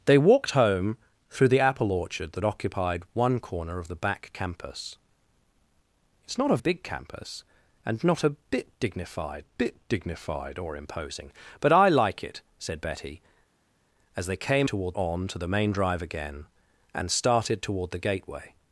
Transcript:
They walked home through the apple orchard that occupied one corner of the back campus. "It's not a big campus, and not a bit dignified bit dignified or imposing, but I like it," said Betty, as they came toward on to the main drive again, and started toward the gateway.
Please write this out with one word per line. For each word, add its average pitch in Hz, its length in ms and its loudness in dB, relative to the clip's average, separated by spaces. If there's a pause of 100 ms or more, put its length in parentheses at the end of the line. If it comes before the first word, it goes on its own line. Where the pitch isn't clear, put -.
They 143 120 10
walked 196 340 6
home 104 460 4 (320)
through 131 200 4
the 131 100 6
apple 131 320 2
orchard 85 420 -4
that 92 100 -4
occupied 92 600 -2 (100)
one 123 260 2
corner 85 380 -6
of 85 100 -8
the 85 80 -8
back - 380 -4
campus. - 640 -10 (1300)
"It's - 140 -6
not 277 100 2
a 170 80 4
big 170 280 -2
campus, - 580 -10 (420)
and 113 200 -2
not 170 180 2
a 147 140 0
bit - 320 -6 (100)
dignified 85 680 -6
bit - 340 -4 (100)
dignified 80 720 -4
or 80 180 -8
imposing, - 560 -10 (260)
but 147 140 4
I 190 160 8
like 117 340 2
it," - 180 -12 (200)
said - 200 -8
Betty, 73 400 -8 (960)
as 90 100 -4
they 95 100 -2
came 139 320 0
toward 95 300 -2
on 90 320 -2
to - 100 -10
the 87 100 -6
main 104 240 2
drive 92 300 0
again, 76 440 -8 (460)
and 87 200 -4
started 117 500 2
toward 92 300 -4
the 90 100 -8
gateway. - 540 -6 (160)